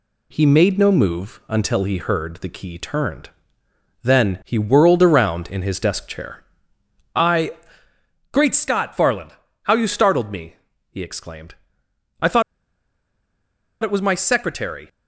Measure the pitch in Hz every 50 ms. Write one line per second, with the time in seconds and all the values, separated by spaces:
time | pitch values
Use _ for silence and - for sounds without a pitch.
0 | _ _ _ _ _ _ - - 151 143 139 151 170 202 190 190 202 202 196 160
1 | 107 87 85 85 95 104 - - _ - 110 110 104 - 123 101 98 98 101 87
2 | - - 104 82 78 82 82 - - 90 - - - 90 85 85 - - - 151
3 | 147 95 76 62 - - _ _ _ _ _ _ _ _ _ _ _ _ _ _
4 | - 120 135 131 117 101 92 - - - 123 110 107 101 127 143 160 175 175 170
5 | 180 175 160 131 110 92 85 87 85 - - 98 90 98 92 - - 104 95 -
6 | - - - - - - - - _ _ _ _ _ _ _ _ _ _ _ _
7 | _ _ _ - 170 170 170 165 165 - - - _ _ - _ _ _ _ _
8 | _ _ _ _ _ _ - 269 302 277 - - - - 247 202 156 - - -
9 | 170 139 113 92 80 76 - _ _ _ _ _ _ - 220 240 226 202 - -
10 | 220 196 180 139 113 104 104 90 80 80 _ _ _ _ _ _ _ _ _ 98
11 | 90 - - - - 82 82 80 80 85 - _ _ _ _ _ _ _ _ _
12 | _ _ _ _ - 175 - 233 214 _ _ _ _ _ _ _ _ _ _ _
13 | _ _ _ _ _ _ _ _ _ _ _ _ _ _ _ _ 220 202 202 196
14 | 185 196 185 180 - - 247 233 - 175 - - 110 90 78 71 76 _ _ _
15 | _